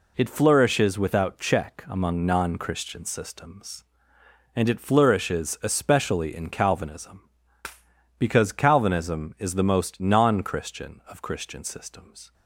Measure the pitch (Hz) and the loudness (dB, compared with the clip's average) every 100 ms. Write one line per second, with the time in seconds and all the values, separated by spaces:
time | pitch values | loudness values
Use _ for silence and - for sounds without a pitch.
0 | _ - 123 - 151 143 120 - 104 98 | _ -4 -4 2 6 6 4 4 2 2
1 | 98 104 95 - - 113 - - - 95 | 0 0 -2 -4 0 0 -2 -16 -8 -4
2 | 87 85 87 90 87 85 - - - 82 | -2 0 0 2 0 -4 -8 -8 -10 -12
3 | 82 - - - - 101 - - _ _ | -10 -10 -12 -16 -20 -20 -18 -20 _ _
4 | _ _ _ _ _ - 113 117 - 135 | _ _ _ _ _ -2 0 -2 2 4
5 | 139 95 - 85 78 - 107 - - 143 | 6 4 0 -4 -4 -6 -4 -4 2 2
6 | - 90 80 82 80 - 98 92 76 73 | 2 -2 -2 -6 -10 0 0 0 -4 -12
7 | - 95 _ _ _ _ - - _ _ | -18 -20 _ _ _ _ -18 -18 _ _
8 | _ _ 117 120 101 - 143 151 104 90 | _ _ 2 4 2 2 4 4 4 0
9 | 85 80 78 - 95 92 95 95 - - | -2 -6 -8 -8 -6 0 2 2 0 -4
10 | 95 107 117 104 - - - - 69 - | 2 4 4 2 -4 -8 -8 -14 -16 -16
11 | - - - 80 - 87 - - - - | -20 -16 -10 -10 -10 -12 -12 -14 -16 -20
12 | 87 - - _ | -20 -20 -20 _